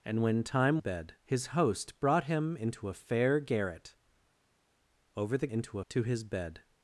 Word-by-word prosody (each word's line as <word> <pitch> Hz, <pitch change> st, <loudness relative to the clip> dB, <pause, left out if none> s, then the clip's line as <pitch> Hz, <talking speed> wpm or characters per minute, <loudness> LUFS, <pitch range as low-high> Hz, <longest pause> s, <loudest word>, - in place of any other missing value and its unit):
And 110 Hz, +1 st, -1 dB
when 115 Hz, 0 st, +3 dB
time 135 Hz, +5 st, +3 dB
bed, 90 Hz, -, -4 dB
his 130 Hz, -1 st, -1 dB
host 170 Hz, +2 st, +1 dB
brought 150 Hz, +4 st, +4 dB
him 160 Hz, +1 st, 0 dB
into 110 Hz, -3 st, -4 dB
a -, -, -7 dB
fair 125 Hz, -, +2 dB
garret, 105 Hz, -, -3 dB, 1.2 s
over 105 Hz, +6 st, 0 dB
the 155 Hz, -, -1 dB
into, 115 Hz, -4 st, -4 dB
to 125 Hz, -2 st, +1 dB
his 120 Hz, -1 st, -1 dB
bed. 90 Hz, -6 st, -6 dB
115 Hz, 160 wpm, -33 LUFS, 105-140 Hz, 1.2 s, brought